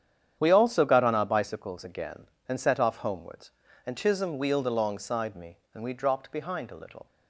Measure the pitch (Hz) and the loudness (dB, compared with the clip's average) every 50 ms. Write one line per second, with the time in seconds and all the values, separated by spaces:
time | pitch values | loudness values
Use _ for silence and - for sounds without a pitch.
0 | _ _ _ _ _ _ _ _ 156 160 185 202 233 233 - - 151 135 135 127 | _ _ _ _ _ _ _ _ 4 6 8 8 6 6 4 2 4 6 6 6
1 | 123 117 113 107 104 104 110 107 104 - - 104 - 101 90 87 - 92 87 90 | 6 4 2 2 0 2 2 0 0 0 -6 -10 -8 -12 -12 -12 -14 -12 -10 -8
2 | 80 76 76 - - _ _ _ _ - 131 127 - 147 127 131 123 113 - - | -8 -8 -10 -14 -18 _ _ _ _ -8 -8 0 0 0 2 4 2 0 0 -2
3 | - 110 98 85 82 85 - _ - - _ _ _ _ - _ _ 127 123 - | -6 -6 -6 -6 -10 -16 -18 _ -20 -20 _ _ _ _ -20 _ _ -10 -8 -2
4 | - 208 202 185 196 175 156 131 143 139 139 143 127 127 117 113 110 104 104 98 | 0 0 0 0 -2 -4 -4 -4 0 0 0 0 0 0 0 0 0 0 -2 -6
5 | - - 120 117 110 107 98 90 85 82 85 _ _ _ _ 113 113 123 127 123 | -6 -4 -4 -4 -4 -6 -8 -12 -16 -16 -18 _ _ _ _ -10 -8 -8 -8 -2
6 | 143 139 131 135 - - - 151 - 170 185 165 123 110 90 82 - - - - | 0 0 0 -2 -6 -10 -10 -10 -8 -8 -8 -8 -8 -12 -14 -16 -16 -18 -18 -20
7 | - _ _ _ _ | -20 _ _ _ _